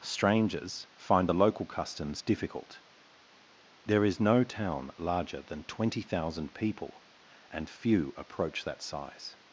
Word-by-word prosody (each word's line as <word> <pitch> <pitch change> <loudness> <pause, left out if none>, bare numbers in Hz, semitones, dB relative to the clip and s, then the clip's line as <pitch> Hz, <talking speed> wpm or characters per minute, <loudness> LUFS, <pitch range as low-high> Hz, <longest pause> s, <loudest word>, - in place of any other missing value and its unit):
Strangers 105 +1 +2
find 90 -1 +4
the 90 - +4
local 100 +5 +4
customs 75 -1 -5
difficult. - - -3 1.0
There 105 -1 +5
is 95 -4 +2
no 115 +3 +6
town 85 - -4
larger 85 +1 -2
than 75 +1 -11
twenty 115 +1 -1
thousand 80 -5 -4
people, 110 -2 -5 0.5
and 80 0 -6
few 105 - +1
approach - - -4
that - - -7
size. 70 -2 -8
95 Hz, 125 wpm, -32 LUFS, 80-110 Hz, 1.0 s, no